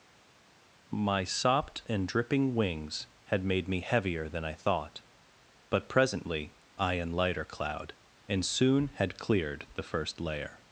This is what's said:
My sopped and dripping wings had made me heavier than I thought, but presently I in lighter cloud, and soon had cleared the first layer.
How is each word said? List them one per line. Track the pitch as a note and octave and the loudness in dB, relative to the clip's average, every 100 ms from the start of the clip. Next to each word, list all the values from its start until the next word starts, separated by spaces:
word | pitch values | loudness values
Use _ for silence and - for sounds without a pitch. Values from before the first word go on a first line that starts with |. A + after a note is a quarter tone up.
| _ - - - - - - - - | _ -20 -20 -20 -20 -20 -20 -20 -6
My | G#2+ G2+ G2 | 0 2 2
sopped | F#2 - B2+ C3+ - - - | 0 0 4 2 0 -12 -4
and | G#2+ F2+ | -2 0
dripping | A2+ A#2 C#3 C3+ A#2 | 0 2 2 2 2
wings | G2+ D#2+ D2+ - - - - | 0 0 -6 -10 -12 -20 -2
had | G#2 | 0
made | F#2+ F#2+ F2 | 2 0 2
me | F#2 | -4
heavier | E2+ A#2+ F#2+ E2 D#2+ | 2 0 2 -2 -4
than | E2 | -4
I | D#2+ | -6
thought, | D#2 - F2 D2+ - - - - - - - - | -2 0 0 -2 -14 -20 -20 -20 -20 -20 -20 -2
but | G2+ - | -2 2
presently | C3 C3 F#2 F2+ D#2 D2+ - - - | 4 4 0 -4 -4 -4 -14 -20 -2
I | F#2 | 0
in | F2+ E2+ | 0 0
lighter | E2+ F#2 D#2+ | 0 0 0
cloud, | D2+ - D2+ D2+ D#2 - - - - | -6 -6 -6 -4 -10 -16 -20 -20 -4
and | G2 | -2
soon | F2+ - C3 C#3 C#3+ | 0 2 4 4 0
had | - F#2+ - | -2 -4 -2
cleared | - G#2 D2+ C#2+ - | 2 2 2 -6 -10
the | - | -10
first | - E2 D2+ - | -4 -4 -4 -6
layer. | E2 D2 C#2+ - - | -4 -4 -6 -12 -20